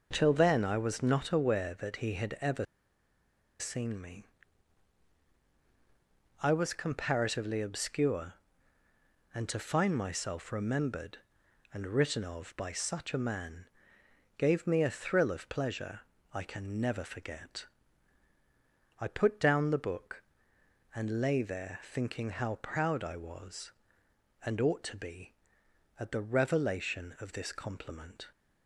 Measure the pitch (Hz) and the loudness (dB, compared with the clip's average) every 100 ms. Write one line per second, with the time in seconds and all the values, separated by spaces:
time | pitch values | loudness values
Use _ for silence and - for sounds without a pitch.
0 | _ - 151 143 175 139 101 107 113 - | _ 4 6 8 6 6 4 2 0 0
1 | 127 135 - 165 131 104 90 90 104 - | 2 2 2 2 4 2 0 -6 -8 -4
2 | 113 92 107 - 143 135 104 _ _ _ | -4 -2 -4 -2 -2 -2 -4 _ _ _
3 | _ _ _ _ _ _ - 127 117 101 | _ _ _ _ _ _ -8 -4 -4 -6
4 | 90 90 - _ _ _ _ _ _ _ | -10 -16 -20 _ _ _ _ _ _ _
5 | _ _ _ _ _ _ _ _ _ _ | _ _ _ _ _ _ _ _ _ _
6 | _ _ _ _ 139 160 170 - 165 - | _ _ _ _ 4 4 2 -2 -4 -2
7 | - 127 117 - 107 110 104 101 - - | 2 2 2 0 -2 -2 -2 -4 -6 2
8 | 147 92 85 - _ _ _ _ _ _ | 2 2 -6 -14 _ _ _ _ _ _
9 | _ _ _ 117 113 110 - 156 196 147 | _ _ _ -6 -4 -4 0 2 4 2
10 | 95 - - 85 - 110 104 135 143 92 | 0 -2 -4 -6 -4 -2 0 0 0 -2
11 | 82 - _ _ _ _ _ 101 95 117 | -10 -16 _ _ _ _ _ -8 0 2
12 | 147 - 90 85 85 - 95 85 - 170 | 4 2 -4 -8 -10 -6 -6 -4 -4 -4
13 | - 135 123 101 85 82 90 _ - - | -4 -2 0 -2 -6 -12 -18 _ -20 -20
14 | _ _ _ - 143 170 - 165 151 - | _ _ _ 2 4 4 4 4 4 2
15 | - 185 139 85 - - 131 - 98 98 | 2 4 4 2 -4 -2 -2 -2 -8 -10
16 | - _ _ 98 95 101 98 104 123 104 | -16 _ _ -6 -6 -6 -4 0 0 0
17 | 82 - - 80 - - - _ _ _ | -6 -10 -10 -12 -12 -14 -16 _ _ _
18 | _ _ _ _ _ _ _ _ _ _ | _ _ _ _ _ _ _ _ _ _
19 | 113 - 208 208 147 147 151 147 107 87 | -6 4 2 6 4 6 4 2 0 -4
20 | - - _ _ _ _ _ _ _ 113 | -8 -18 _ _ _ _ _ _ _ -4
21 | 110 110 135 139 104 92 95 92 - - | -2 0 2 2 0 -4 -8 -12 -6 -2
22 | 120 - 113 98 120 107 - 156 160 147 | -2 -2 -6 -2 -2 -2 -4 0 0 0
23 | 85 85 82 90 95 - - _ _ _ | -2 -6 -10 -12 -12 -14 -14 _ _ _
24 | _ _ _ _ - 110 135 175 - 101 | _ _ _ _ -4 2 2 2 -8 -10
25 | 87 90 95 _ _ _ _ _ _ - | -10 -12 -16 _ _ _ _ _ _ -10
26 | 113 113 107 127 131 160 131 92 - 95 | -4 -4 2 2 4 2 2 0 -4 -6
27 | 87 - 98 - - - 110 92 - 82 | -8 -12 -10 -8 -8 -8 -8 -8 -10 -10
28 | 82 - - _ _ _ | -12 -16 -18 _ _ _